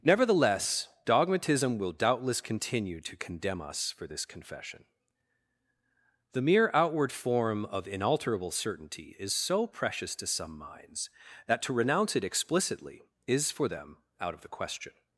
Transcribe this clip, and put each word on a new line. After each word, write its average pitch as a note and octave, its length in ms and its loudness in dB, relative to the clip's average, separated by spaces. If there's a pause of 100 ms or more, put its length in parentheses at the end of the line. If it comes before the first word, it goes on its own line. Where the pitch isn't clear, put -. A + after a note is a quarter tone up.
Nevertheless, E3+ 840 4 (160)
dogmatism C#3 720 2
will F#2+ 140 -2
doubtless A#2+ 500 0
continue G#2 600 -4
to - 140 -12
condemn F2+ 460 -6
us - 300 -6
for - 160 -12
this D2+ 180 -6
confession. - 600 -14 (1500)
The C3 100 0
mere G3+ 320 6
outward D3+ 380 4
form A2+ 540 2
of F#2+ 220 -4
inalterable G2+ 640 0
certainty D#2 680 -6
is G2 140 -4
so G#3+ 360 0
precious - 500 -6
to F#2+ 100 -10
some D#2+ 300 -6
minds - 540 -14 (360)
that A#2 160 2
to C#3 100 -4
renounce C#3+ 420 2
it A2+ 80 2
explicitly F#2 800 -2 (240)
is C#3 240 2
for C#3+ 160 -2
them D2 300 -8 (240)
out F2 140 -4
of - 80 -16
the - 120 -14
question. - 380 -8 (240)